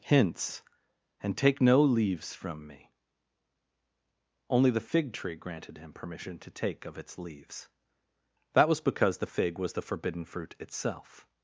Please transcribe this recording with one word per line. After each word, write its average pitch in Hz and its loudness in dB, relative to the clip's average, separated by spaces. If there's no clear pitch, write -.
Hints, - 2
and 101 -2
take 139 4
no 127 6
leaves 110 0
from 76 -10
me!" 73 -20
Only 131 6
the 110 0
fig 151 -2
tree 87 -8
granted 82 -10
him 80 -16
permission 85 -10
to - -16
take - -4
of 78 -12
its - -14
leaves. 80 -12
That 151 6
was 156 0
because 101 2
the 101 -4
fig 87 -2
was 92 -2
the - -4
forbidden 85 -6
fruit 82 -10
itself. - -8